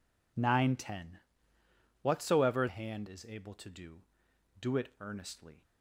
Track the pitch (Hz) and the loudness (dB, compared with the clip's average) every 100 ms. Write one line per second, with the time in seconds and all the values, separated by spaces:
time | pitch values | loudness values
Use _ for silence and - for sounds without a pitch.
0 | _ _ _ - 120 123 131 127 - 98 | _ _ _ 0 4 6 4 2 -4 -10
1 | 85 90 _ _ _ _ _ _ _ _ | -10 -16 _ _ _ _ _ _ _ _
2 | 131 156 - 165 127 120 127 - 110 107 | 0 0 4 6 6 4 0 -2 -6 -6
3 | 101 92 113 107 101 98 104 90 85 82 | -8 -10 -12 -12 -12 -14 -14 -14 -14 -16
4 | _ _ _ _ _ - 123 131 120 _ | _ _ _ _ _ -6 0 0 -2 _
5 | 101 101 90 - 82 78 _ _ | -10 -8 -10 -14 -18 -20 _ _